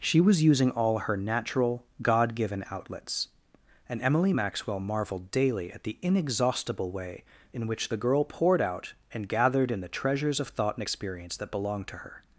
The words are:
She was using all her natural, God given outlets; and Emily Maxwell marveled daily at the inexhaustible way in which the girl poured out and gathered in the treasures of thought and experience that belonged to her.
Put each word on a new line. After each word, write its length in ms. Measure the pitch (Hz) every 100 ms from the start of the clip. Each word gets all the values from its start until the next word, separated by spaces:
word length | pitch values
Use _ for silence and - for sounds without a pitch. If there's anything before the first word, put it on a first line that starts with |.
She 160 | - 156
was 220 | 185 180
using 300 | 156 135 127
all 260 | 120 113 110
her 180 | -
natural, 720 | 101 101 117 117 135 120 120 _ -
God 320 | 120 113 117
given 320 | 113 107 98 92
outlets; 560 | 95 - 95 - - - _ _ _ _ _ -
and 140 | 120
Emily 320 | 127 156 190
Maxwell 480 | 147 101 - - 98
marveled 500 | 98 107 104 92 92
daily 440 | 131 135 107 87
at 100 | -
the 160 | - -
inexhaustible 880 | 180 190 147 113 127 123 - 104 92
way 320 | 95 90 92 _ - _
in 140 | 120
which 240 | 113 110 -
the 80 | 107
girl 260 | 120 139
poured 380 | 147 - 170 180
out 320 | 98 90 - - _
and 160 | 113 101
gathered 440 | 110 127 131 127
in 100 | 104
the 60 | 90
treasures 520 | - 135 139 147 143
of 100 | 135
thought 260 | - 107
and 80 | -
experience 560 | 104 - 98 90 87 -
that 160 | 104
belonged 340 | 101 101 104 95
to 120 | 98
her. 260 | - - _